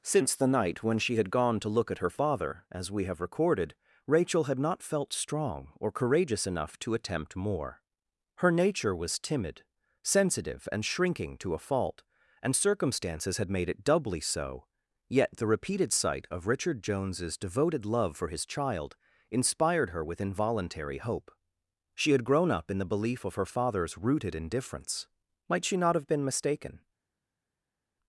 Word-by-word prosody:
Since 195 Hz, -10 st, +5 dB
the 135 Hz, -, +3 dB
night 125 Hz, -10 st, +2 dB
when 110 Hz, 0 st, +2 dB
she 115 Hz, +2 st, +1 dB
had 110 Hz, -4 st, +3 dB
gone 120 Hz, -1 st, +3 dB
to 105 Hz, -, -3 dB
look 115 Hz, +2 st, +1 dB
at -, -, -4 dB
her -, -, +1 dB
father, -, -, -1 dB
as 90 Hz, +1 st, -7 dB
we 100 Hz, -2 st, -1 dB
have 90 Hz, -1 st, -6 dB
recorded, -, -, +1 dB, 0.3 s
Rachel 165 Hz, +2 st, +4 dB
had 135 Hz, -2 st, -1 dB
not 150 Hz, +4 st, 0 dB
felt 145 Hz, -3 st, -3 dB
strong 130 Hz, -, -3 dB
or 110 Hz, -, -2 dB
courageous 130 Hz, -, +2 dB
enough 80 Hz, -5 st, -4 dB
to 115 Hz, -2 st, -2 dB
attempt 85 Hz, -9 st, -5 dB
more. 95 Hz, 0 st, -5 dB, 0.5 s
Her 180 Hz, -, +6 dB
nature 175 Hz, -, +3 dB
was 85 Hz, -1 st, -1 dB
timid, -, -, -4 dB, 0.4 s
sensitive 195 Hz, -2 st, +2 dB
and 105 Hz, +2 st, -2 dB
shrinking 170 Hz, -, 0 dB
to -, -, -4 dB
a -, -, -3 dB
fault, -, -, -2 dB, 0.4 s
and 135 Hz, -, +1 dB
circumstances 100 Hz, -, +1 dB
had 100 Hz, -2 st, -2 dB
made 90 Hz, -2 st, -1 dB
it 100 Hz, -, -5 dB
doubly 140 Hz, -, +2 dB
so, 65 Hz, -4 st, -3 dB, 0.4 s
yet -, -, +3 dB
the 115 Hz, -, -2 dB
repeated 190 Hz, -, +1 dB
sight -, -, +2 dB
of 90 Hz, +2 st, -8 dB
Richard 130 Hz, -, 0 dB
Jones's 95 Hz, -4 st, -3 dB
devoted 135 Hz, -, 0 dB
love 110 Hz, -7 st, 0 dB
for -, -, -4 dB
his -, -, -3 dB
child, -, -, -4 dB, 0.4 s
inspired 160 Hz, +8 st, +3 dB
her 80 Hz, -3 st, -5 dB
with 85 Hz, +5 st, -7 dB
involuntary 95 Hz, -8 st, -2 dB
hope. -, -, -5 dB, 0.6 s
She 145 Hz, -, +3 dB
had 130 Hz, -4 st, +4 dB
grown 155 Hz, +6 st, +5 dB
up -, -, -4 dB
in 100 Hz, -, -1 dB
the 95 Hz, +1 st, -3 dB
belief 115 Hz, +3 st, -1 dB
of 95 Hz, -, -5 dB
her 95 Hz, -, 0 dB
father's 125 Hz, -9 st, -1 dB
rooted 135 Hz, +8 st, 0 dB
indifference; 80 Hz, 0 st, -5 dB, 0.4 s
might -, -, +1 dB
she 200 Hz, -, +2 dB
not 170 Hz, -2 st, +4 dB
have 145 Hz, -4 st, -4 dB
been 150 Hz, -2 st, +1 dB
mistaken? 145 Hz, +2 st, -2 dB
110 Hz, 170 wpm, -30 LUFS, 95-145 Hz, 0.6 s, Her